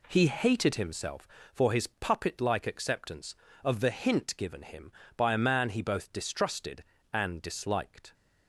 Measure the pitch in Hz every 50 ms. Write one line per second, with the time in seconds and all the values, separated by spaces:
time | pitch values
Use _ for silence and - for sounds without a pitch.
0 | - - - 185 180 143 - - - 247 254 240 - 156 - - 101 82 80 -
1 | - 78 71 69 - - - - - - _ - 131 113 107 120 - - _ _
2 | - - 220 - - 185 - - 123 123 117 104 - 110 - - - - 123 -
3 | - - 85 73 - - - _ - - - - - 135 127 104 117 123 - -
4 | - 240 240 147 - - - - 101 85 78 - - - - 78 71 - _ -
5 | - - _ - 120 117 113 110 117 127 131 127 123 117 101 117 104 - 101 -
6 | - - - 101 - - - - 101 - - - - 73 69 - - _ _ _
7 | _ _ - 110 104 92 87 80 - - - - - 101 104 95 64 _ _ -
8 | - - _ _ _ _ _ _ _